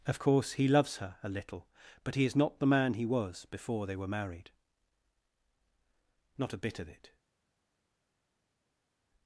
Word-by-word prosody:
Of 130 - -1
course 140 -4 +3
he 135 - +2
loves 140 0 +5
her 95 -1 -10
a 110 - -7
little, 95 -2 -9 0.4
but - - -5
he 135 -1 +4
is 130 - -2
not 145 +2 +3
the 140 - +3
man 135 -3 +5
he 120 - -3
was 110 -7 -2
before 100 +1 -6
they 95 -1 -6
were 95 0 -7
married 100 -4 -7 1.9
not - - -4
a - - -6
bit - - -6
of - - -9
it. - - -22
115 Hz, 155 wpm, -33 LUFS, 100-135 Hz, 1.9 s, loves